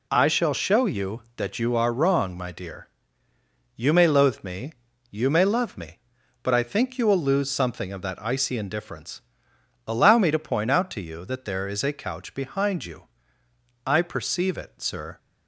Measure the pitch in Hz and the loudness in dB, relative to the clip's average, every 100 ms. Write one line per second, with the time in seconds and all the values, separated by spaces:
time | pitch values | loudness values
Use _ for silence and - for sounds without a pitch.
0 | _ 139 143 - 165 139 - 214 240 104 | _ 2 4 2 0 0 2 2 2 0
1 | 98 113 _ - 98 - 117 117 120 120 | -4 -6 _ -6 -6 -2 0 2 0 2
2 | 170 170 95 90 90 87 87 - - _ | 2 2 0 -4 -8 -8 -10 -10 -18 _
3 | _ _ _ _ _ _ _ - 123 170 | _ _ _ _ _ _ _ -2 2 6
4 | 170 143 139 - 98 90 135 - _ _ | 6 6 4 2 -8 -6 -8 -12 _ _
5 | _ 104 131 160 190 226 240 - 78 - | _ -2 2 4 2 0 -4 -6 -12 -14
6 | _ _ _ _ - 123 120 202 254 - | _ _ _ _ 0 0 2 0 0 0
7 | 226 190 139 139 139 - 127 - 92 95 | 2 4 4 2 0 0 -2 0 -6 -4
8 | 92 90 107 131 - 120 101 107 - 78 | -6 -4 -4 -2 -2 -4 -4 -6 -8 -14
9 | 78 - _ _ _ _ _ _ - 113 | -14 -16 _ _ _ _ _ _ -6 4
10 | 160 233 180 151 - 113 113 147 190 - | 6 6 4 0 -2 -2 2 0 0 -8
11 | 82 80 92 131 - 95 98 104 139 143 | -8 -8 -8 -8 -4 -4 -4 -4 -4 -4
12 | 95 85 - - 131 - 202 180 90 78 | -8 -8 -10 -10 -8 -2 -2 -2 -8 -14
13 | _ _ _ _ _ _ _ _ - 151 | _ _ _ _ _ _ _ _ 0 0
14 | 175 131 - - 185 143 - _ - 87 | 2 -4 -4 -2 -2 -2 -10 _ -8 -6
15 | 78 80 _ _ | -8 -12 _ _